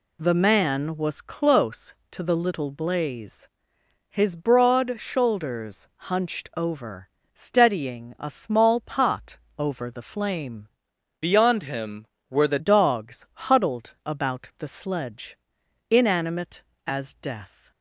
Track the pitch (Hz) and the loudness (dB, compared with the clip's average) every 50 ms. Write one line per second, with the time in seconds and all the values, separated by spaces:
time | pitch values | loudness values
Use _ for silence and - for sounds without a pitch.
0 | _ _ _ - 156 175 170 175 185 208 220 214 180 147 135 135 143 156 160 156 | _ _ _ -2 0 2 2 4 4 4 4 4 2 0 0 -2 -2 -4 -4 -2
1 | 151 151 147 - - - - - 285 294 277 214 135 110 - - - - - _ | -2 -2 -2 -4 -12 -14 -6 0 2 4 4 4 2 0 -4 -10 -14 -16 -16 _
2 | _ _ - - 175 165 170 165 170 180 175 - 147 139 143 143 160 170 180 180 | _ _ -10 -6 -2 0 0 0 0 -2 -2 -2 -6 -6 -4 -6 -4 -2 -2 -2
3 | 165 147 127 120 107 98 - - - _ _ _ _ _ _ _ _ _ _ _ | -2 -4 -4 -8 -10 -12 -14 -18 -20 _ _ _ _ _ _ _ _ _ _ _
4 | _ _ _ - 208 202 170 165 - 226 240 247 247 247 254 254 262 240 247 220 | _ _ _ 0 0 0 0 -4 2 4 6 6 6 6 4 2 0 -2 -6 -8
5 | - - - 269 247 233 220 185 160 135 120 117 110 107 101 - - _ _ _ | -10 -4 0 0 2 2 0 -2 -4 -4 -4 -6 -6 -8 -10 -12 -14 _ _ _
6 | - - 185 185 185 - - - - - - 165 170 170 165 135 127 113 101 92 | -6 -4 -2 -2 -2 -4 -6 -10 -10 -8 -6 -4 -2 -2 -4 -6 -8 -10 -10 -12
7 | 95 _ _ _ _ _ _ - - - - 254 240 233 208 170 139 127 123 117 | -14 _ _ _ _ _ _ -18 -18 -2 4 6 6 6 4 0 -4 -6 -8 -10
8 | 117 120 123 _ - 151 - - - - 214 220 226 226 233 240 _ - - - | -12 -16 -12 _ -8 -8 -8 -8 -4 0 4 4 6 4 4 2 _ -4 0 2
9 | 262 202 120 95 - - - _ _ _ _ - 147 147 131 - 120 120 117 127 | 2 2 2 -2 -6 -16 -20 _ _ _ _ -2 -2 -2 -2 -4 -8 -8 -8 -12
10 | - - - 208 202 202 190 165 147 127 117 107 107 _ _ _ _ _ _ _ | -14 -10 -6 -4 -4 -2 -2 -4 -6 -8 -10 -12 -14 _ _ _ _ _ _ _
11 | _ _ _ _ - 175 185 214 226 240 240 214 160 135 143 117 110 107 104 107 | _ _ _ _ 0 4 4 6 6 6 2 0 -2 -6 -6 -6 -6 -6 -8 -12
12 | 110 _ _ _ _ _ 131 139 147 143 143 139 156 202 202 208 185 151 127 117 | -14 _ _ _ _ _ 0 2 2 2 2 0 4 4 6 6 6 4 2 -2
13 | 107 117 - - - _ _ - - - 262 247 208 151 127 120 - - _ _ | -6 -10 -16 -18 -18 _ _ -16 2 4 4 4 4 0 -2 -4 -10 -16 _ _
14 | _ - 156 143 143 131 127 127 - - _ _ 156 143 - - - 190 190 170 | _ -8 -4 -2 -2 -2 -2 -4 -10 -18 _ _ -10 -10 -8 -8 -6 -4 -4 -4
15 | 143 120 104 - - - - _ _ _ _ _ _ _ _ _ _ _ 226 240 | -4 -6 -8 -12 -14 -16 -16 _ _ _ _ _ _ _ _ _ _ _ 4 4
16 | 247 214 185 170 165 165 170 175 175 _ - - _ _ _ _ _ - 139 139 | 6 4 2 0 0 -2 -4 -4 -6 _ -10 -16 _ _ _ _ _ -4 -4 -4
17 | 135 - - _ - 147 120 107 98 - - - - _ _ _ | -4 -6 -10 _ -8 -8 -8 -8 -12 -16 -20 -20 -20 _ _ _